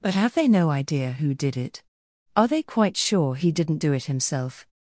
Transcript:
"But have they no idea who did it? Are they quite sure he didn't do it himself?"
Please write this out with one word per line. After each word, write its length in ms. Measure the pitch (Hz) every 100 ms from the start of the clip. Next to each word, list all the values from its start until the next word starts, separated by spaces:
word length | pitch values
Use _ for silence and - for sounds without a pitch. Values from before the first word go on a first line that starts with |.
"But 140 | 196
have 180 | 190 233
they 140 | - 294
no 220 | 202 165
idea 400 | 139 139 143 127
who 200 | 127 147
did 220 | 135 143
it? 280 | 123 123 - _ _ _ _ _
Are 120 | 208 226
they 160 | 311
quite 340 | - - 202 -
sure 380 | - 196 139
he 160 | 131 175
didn't 300 | 160 160 156
do 140 | 160
it 120 | 135
himself?" 600 | - 135 - 139 127 - - _